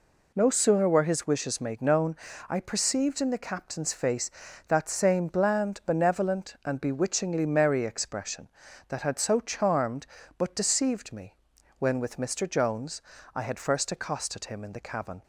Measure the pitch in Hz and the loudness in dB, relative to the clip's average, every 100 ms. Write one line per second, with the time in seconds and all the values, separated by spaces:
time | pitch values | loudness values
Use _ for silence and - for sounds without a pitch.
0 | _ _ _ 196 240 - - 202 190 160 | _ _ _ 2 4 4 4 4 6 4
1 | 151 160 - 147 135 - 120 113 131 156 | 4 0 0 0 0 -4 -6 0 4 4
2 | 160 160 - - - 185 - 208 - 262 | 4 -4 -14 -16 -6 -6 -4 -2 0 2
3 | 285 - 262 240 - 180 - - 156 - | 0 0 -2 -2 -4 -10 -8 -6 -6 0
4 | 135 123 - - - - _ 156 - - | 0 0 -4 -10 -20 -20 _ 0 0 2
5 | 190 185 170 180 202 214 202 196 - 160 | 4 4 0 2 2 2 -2 -4 -2 4
6 | 175 180 190 190 - - - 139 143 135 | 4 4 0 -2 -6 -10 -6 -2 -2 0
7 | 196 - 185 165 156 151 151 139 113 - | 0 0 -2 0 2 4 4 4 0 -4
8 | - 107 - - - _ - - _ 131 | -6 -6 -8 -12 -14 _ -20 -20 _ -4
9 | 151 131 - 226 - - 202 160 120 127 | -2 -2 2 2 0 0 2 4 2 -2
10 | - - - _ 180 - 196 - 269 226 | -10 -20 -20 _ -4 -2 0 2 2 0
11 | - 107 92 _ _ _ _ _ 131 131 | -6 -14 -14 _ _ _ _ _ 0 2
12 | 120 - 123 - 190 147 120 110 139 - | -2 -4 -4 -2 -2 2 2 0 -8 -12
13 | - - - - 117 117 - 143 - 185 | -16 -20 -12 -8 -6 -4 0 0 -2 -6
14 | - 147 - - - 104 104 113 - 113 | -6 -6 -6 -8 -10 -10 -8 -10 -8 -8
15 | 101 92 | -8 -10